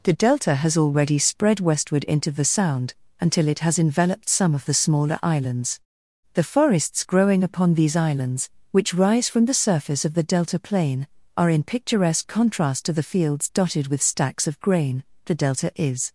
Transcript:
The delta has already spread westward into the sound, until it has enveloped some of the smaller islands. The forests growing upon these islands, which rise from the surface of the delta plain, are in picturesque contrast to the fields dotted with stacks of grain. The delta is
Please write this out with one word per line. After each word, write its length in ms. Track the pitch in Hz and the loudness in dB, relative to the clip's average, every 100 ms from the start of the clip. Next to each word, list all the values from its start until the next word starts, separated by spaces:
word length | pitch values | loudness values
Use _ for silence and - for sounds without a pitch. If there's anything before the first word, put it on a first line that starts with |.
The 100 | - | 0
delta 420 | 160 220 285 - | 2 2 2 0
has 220 | 139 160 160 | 0 0 2
already 420 | 151 147 147 147 | 2 2 0 0
spread 400 | - - 208 208 | 0 0 0 2
westward 440 | 175 151 - 147 | 0 -2 -2 -2
into 260 | - 151 160 | 0 -2 -2
the 140 | 143 | -2
sound, 500 | 139 - 185 131 127 - - _ | -2 0 0 -2 -6 -10 -20 _
until 280 | 170 180 151 | -2 0 0
it 120 | 151 | 0
has 180 | 165 160 | -2 2
enveloped 500 | 160 143 175 185 - | 2 2 0 -2 -4
some 280 | - 185 | 0 0
of 100 | 143 | 0
the 80 | - | -2
smaller 460 | 143 - 147 147 156 | -2 2 0 0 -2
islands. 580 | 170 156 131 123 120 - _ _ _ _ _ | -2 -2 -2 -4 -6 -8 _ _ _ _ _
The 160 | - 165 | -4 0
forests 540 | 277 302 180 - - | 2 4 2 0 -6
growing 400 | - 185 196 190 | 0 2 4 2
upon 320 | 180 - 180 | 0 0 2
these 200 | 160 156 | 4 2
islands, 540 | 165 160 139 127 127 - - _ | 2 0 -2 -4 -6 -8 -14 _
which 240 | 196 220 | -2 0
rise 340 | 175 190 233 233 | 0 2 2 0
from 160 | 233 | 2
the 160 | 233 269 | 2 2
surface 420 | - 165 - 143 | 0 0 0 -4
of 120 | 165 | -2
the 80 | 160 | -2
delta 340 | 160 175 170 175 | 0 0 0 -4
plain, 480 | - 202 151 131 139 - - - | -2 -2 0 -2 -6 -14 -10 0
are 140 | 170 | 2
in 100 | 156 | 2
picturesque 680 | 147 247 - 220 170 165 - | 0 -6 -2 0 2 0 -4
contrast 580 | 208 233 - 147 135 | 0 0 2 -2 -2
to 80 | - | -2
the 160 | 156 - | -4 -2
fields 400 | 190 156 147 - | 0 0 -2 -2
dotted 400 | - 180 156 139 | 0 0 -2 -2
with 120 | 143 | -2
stacks 460 | - - 131 - - | -2 0 -4 -2 -6
of 120 | 151 | -2
grain. 440 | - 180 139 127 - - | 0 0 0 -4 -8 -20
The 100 | - | -6
delta 360 | 165 143 131 165 | -2 0 0 -4
is 340 | - 147 127 - | -2 -4 -4 -6